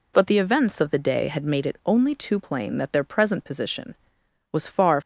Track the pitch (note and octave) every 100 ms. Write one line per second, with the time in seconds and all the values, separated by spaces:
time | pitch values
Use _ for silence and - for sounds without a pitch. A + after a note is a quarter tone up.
0 | _ F#3+ F#3+ G#3 F#3+ C4+ A#3 - D3 D3
1 | C#3+ B2 - C3 D3 C#3+ C#3 - - A3+
2 | C4+ D4 - G3+ - C#3 G#2 C#3 C3+ D3
3 | C#3 - G#3 E3+ - - G#2+ - - -
4 | _ _ _ _ _ D#3+ - - F#3 C#3+